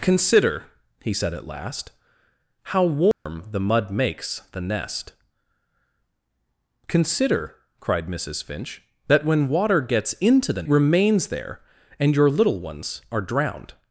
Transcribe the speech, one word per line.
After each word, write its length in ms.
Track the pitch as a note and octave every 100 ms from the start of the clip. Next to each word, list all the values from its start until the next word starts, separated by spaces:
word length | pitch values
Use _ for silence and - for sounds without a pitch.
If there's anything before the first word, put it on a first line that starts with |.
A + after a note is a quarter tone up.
"Consider," 600 | - F#3 - A3 B2 D2+ - _ _ _
he 100 | A#2
said 180 | G2 F#2+
at 140 | D#2+
last, 460 | B1+ D2 F#2 - - _ _ _ _ _ _ _ -
"how 100 | F#3+
warm 600 | F3+ C#3+ F#3 - - A2+ G2
the 80 | G#2
mud 320 | G2 A2+ G2+
makes 500 | G2 B2 - - - _
the 100 | F#2
nest." 520 | F2+ G#2 - - - _ _ _ _ _ _ _ _ _ _ _ _ _ _ _ _ _ -
"Consider," 680 | E3 D#3+ - C4 A#2+ D2+ _ _ _
cried 300 | - F2 E2
Missus 320 | F2 - D2
Finch, 400 | - D2 - - _ _ -
"that 180 | D3
when 240 | D#3 D#3 C#3
water 300 | D3+ G#3+ F3+
gets 340 | B2 A2+ -
into 380 | - G#3 C4+ -
the 120 | A2+ D#3
remains 600 | D3 D3 F3 G#3 G#3 -
there 340 | C#2 G1+ - _ _ _ -
and 160 | C#3+ C#3+
your 160 | D3
little 280 | D3 A3+ G2
ones 420 | E2+ D2 - - _
are 100 | A2+
drowned." 520 | F#2+ B2+ C#3+ E2 - - _